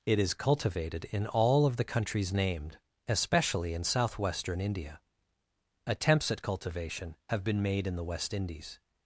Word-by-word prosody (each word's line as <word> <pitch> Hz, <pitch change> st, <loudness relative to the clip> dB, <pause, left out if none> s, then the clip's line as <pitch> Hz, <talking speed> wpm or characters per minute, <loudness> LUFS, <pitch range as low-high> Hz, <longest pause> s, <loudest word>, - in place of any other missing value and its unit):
It 110 Hz, -1 st, +4 dB
is 100 Hz, -3 st, +3 dB
cultivated 90 Hz, -, 0 dB
in 105 Hz, 0 st, -3 dB
all 125 Hz, +7 st, +5 dB
of 125 Hz, -4 st, -1 dB
the 120 Hz, -, +2 dB
countries 105 Hz, -5 st, -2 dB
named, 85 Hz, -5 st, -1 dB, 0.3 s
especially 85 Hz, 0 st, +2 dB
in 85 Hz, +1 st, -5 dB
southwestern 100 Hz, -4 st, 0 dB
India. 95 Hz, -6 st, -5 dB, 0.9 s
Attempts 155 Hz, -5 st, +3 dB
at 115 Hz, -, -3 dB
cultivation 85 Hz, -3 st, -5 dB
have 110 Hz, -4 st, -1 dB
been 105 Hz, 0 st, 0 dB
made 100 Hz, -1 st, 0 dB
in 95 Hz, -2 st, -3 dB
the 85 Hz, -, -5 dB
West 85 Hz, +2 st, -4 dB
Indies. 90 Hz, -6 st, -6 dB
95 Hz, 150 wpm, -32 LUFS, 85-110 Hz, 0.9 s, all